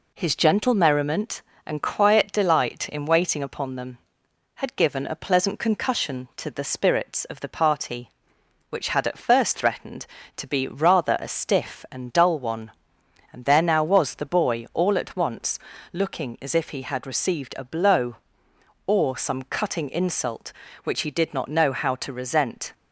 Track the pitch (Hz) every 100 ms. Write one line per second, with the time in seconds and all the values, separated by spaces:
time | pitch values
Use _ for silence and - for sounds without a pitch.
0 | _ - 170 - 156 202 254 214 165 147
1 | 147 165 220 - _ _ - 151 - -
2 | 202 214 - - 185 156 123 - - 147
3 | 147 165 175 151 139 - 135 131 127 123
4 | _ _ _ _ _ - 262 - 156 135
5 | 139 - - 180 190 - 226 208 - 240
6 | - 127 127 - 147 131 143 - 190 123
7 | - - - 135 139 - 156 147 - 123
8 | 120 _ _ _ _ _ _ - - 143
9 | - - - 254 - - 117 - - -
10 | - - - - 147 139 131 135 160 185
11 | 160 - - - - 190 107 - - 127
12 | 123 170 180 156 123 113 110 _ _ _
13 | _ _ _ 117 123 147 170 156 156 190
14 | 143 - 143 180 143 117 117 - 185 196
15 | - - 147 113 - - - - - 170
16 | 196 - 131 117 139 165 - 139 127 135
17 | 135 - - 165 131 - 123 165 196 165
18 | 123 120 _ _ _ _ _ _ - 208
19 | 143 127 - 131 131 - 202 - 147 -
20 | 180 - 123 113 - - - - - 127
21 | 156 151 160 139 - 156 147 131 139 127
22 | - 123 127 156 127 - - - _